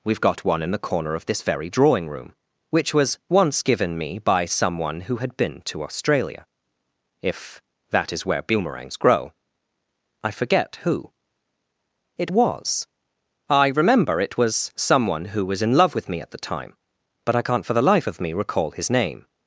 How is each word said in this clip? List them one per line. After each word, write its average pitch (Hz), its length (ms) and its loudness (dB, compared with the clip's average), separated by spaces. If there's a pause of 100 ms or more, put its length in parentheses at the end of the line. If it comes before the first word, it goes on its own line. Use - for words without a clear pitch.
We've 107 180 0
got 92 240 0
one 82 180 2
in 85 80 -2
the 101 140 -4
corner 78 280 -2
of 82 120 -6
this - 180 -4
very 80 260 -2
drawing 113 400 4
room, 67 240 -12 (360)
which 160 240 0
was 143 260 0 (100)
once 170 320 2
given 95 380 0
me 80 200 -6
by 92 280 2
someone 82 560 -2
who 120 160 -4
had 123 180 -8
been 78 300 -4
to 76 180 -8
Australia - 640 -2 (760)
(if - 400 -6 (300)
that 92 200 0
is 82 140 -6
where 78 180 0
boomerangs 71 540 -4
grow): 90 380 2 (920)
I 107 60 -2
forget - 540 0
who 135 280 -2 (1040)
It 175 160 -4
was. 185 560 0 (640)
I 139 200 6
remember 151 500 4
it - 180 -2
was 117 380 0
someone 98 580 0
who 104 100 0
was 95 200 -2
in 113 100 2
love 175 220 4
with 110 120 -4
me 85 140 -4
at - 80 -16
the - 160 -14
time, 62 280 -8 (500)
but 107 100 2
I 120 80 2
can't 117 240 -2
for 117 80 -2
the 123 160 4
life 190 160 2
of 92 140 -6
me 82 140 -2
recall 90 360 -2
his - 180 -6
name. 90 380 -2 (200)